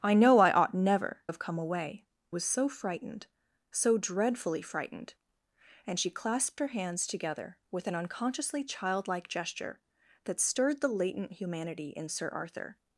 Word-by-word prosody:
"I 205 Hz, 0 st, +5 dB
know 240 Hz, +2 st, +10 dB
I 190 Hz, -2 st, +10 dB
ought 175 Hz, -, +5 dB
never 195 Hz, +1 st, +2 dB
have 165 Hz, 0 st, -8 dB
come 170 Hz, -1 st, -5 dB
away, 175 Hz, +4 st, -5 dB, 0.2 s
was 175 Hz, 0 st, -3 dB
so 260 Hz, +2 st, +2 dB
frightened, 225 Hz, 0 st, -7 dB, 0.4 s
so 230 Hz, -2 st, +4 dB
dreadfully 195 Hz, -4 st, -1 dB
frightened," -, -, -8 dB, 0.7 s
and 180 Hz, 0 st, -2 dB
she 185 Hz, -1 st, +2 dB
clasped 240 Hz, -, -1 dB
her 290 Hz, -, 0 dB
hands 185 Hz, -8 st, -2 dB
together, 180 Hz, 0 st, -6 dB
with 180 Hz, -1 st, -6 dB
an 200 Hz, -, -2 dB
unconsciously 255 Hz, -, -3 dB
childlike 185 Hz, -7 st, -3 dB
gesture, 175 Hz, 0 st, -5 dB, 0.4 s
that -, -, -4 dB
stirred 280 Hz, +3 st, +3 dB
the 285 Hz, -, +3 dB
latent 190 Hz, -3 st, -3 dB
humanity 165 Hz, -4 st, -7 dB
in 155 Hz, +2 st, -9 dB
Sir -, -, -3 dB
Arthur. -, -, -9 dB
190 Hz, 155 wpm, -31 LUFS, 175-235 Hz, 0.7 s, know